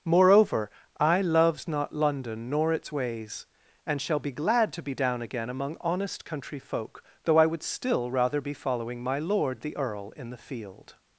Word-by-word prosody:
Moreover, 185 - +6 0.3
I 165 +5 +5
loves 165 -2 +3
not 150 -3 -2
London 130 -7 -2
nor 155 +3 +2
its 160 - -4
ways, 115 -6 -5 0.4
and 145 -2 -1
shall 145 +2 0
be 140 +1 -5
glad 215 - +2
to 170 - -6
be 140 -3 -5
down 125 -3 0
again 120 0 -5
among 140 +5 -5
honest 180 +3 -2
country 145 -2 -7
folk, 110 - -7 0.2
though 160 -1 +4
I 160 - +9
would 160 0 -2
still 125 - -1
rather 130 +3 +1
be 145 +1 -5
following 120 -3 -4
my 130 +3 -1
lord 160 -6 0
the 150 - -7
earl 105 -7 -4
in 125 -5 -10
the 125 - -10
field." 110 -5 -11
145 Hz, 180 wpm, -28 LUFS, 125-160 Hz, 0.4 s, I